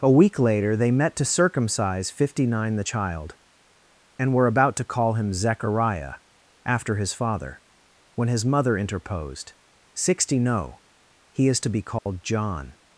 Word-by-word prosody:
A 135 - +6
week 165 +7 +7
later 110 -3 +2
they 120 +2 +2
met 145 +7 +2
to 145 - +1
circumcise 110 - +1
fifty 140 -1 0
nine 110 -2 -1
the 105 - -2
child, 100 -8 -5 0.8
and 130 0 0
were 125 0 +5
about 130 +3 +3
to 125 - -2
call 115 -2 0
him' 105 -3 -2
Zechariah' 110 - -1 0.5
after 120 -3 -1
his 100 -3 -2
father, 105 - -5 0.5
when 120 0 -1
his 120 -2 0
mother 130 -4 +2
interposed: 95 -8 -7 0.4
sixty" 175 -7 +2
No, 85 - -4 0.5
he 135 0 +3
is 125 -3 +3
to 135 - -2
be 110 -1 -2
called 100 -5 -7
John." 100 - -4
115 Hz, 155 wpm, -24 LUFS, 100-130 Hz, 0.8 s, week